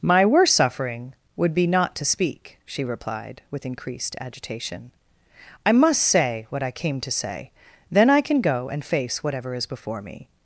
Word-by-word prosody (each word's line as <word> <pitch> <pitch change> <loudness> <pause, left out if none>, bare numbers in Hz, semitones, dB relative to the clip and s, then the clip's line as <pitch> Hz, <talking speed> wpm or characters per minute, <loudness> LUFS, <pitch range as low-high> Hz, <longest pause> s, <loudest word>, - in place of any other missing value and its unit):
"My 180 +2 +6
worst 330 - +6
suffering 125 0 -1 0.2
would 175 -2 0
be 180 +1 +2
not 180 0 +1
to 145 - -6
speak," - - -1
she 140 - -6
replied, 120 +1 -8
with 140 -2 -8
increased 125 0 -7
agitation. 125 -1 -10 0.7
"I 215 - +4
must 300 +4 +5
say 120 -11 +3
what 140 -1 -5
I 130 - -4
came 145 -1 -5
to 130 - -7
say; 115 - -4 0.4
then 210 +7 +6
I 285 +1 +6
can 285 -1 +1
go 130 - -1
and 145 +1 -6
face 125 -4 -3
whatever 130 -4 -5
is 125 -1 -4
before 110 -4 -9
me. 100 - -16
135 Hz, 180 wpm, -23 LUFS, 125-180 Hz, 0.7 s, My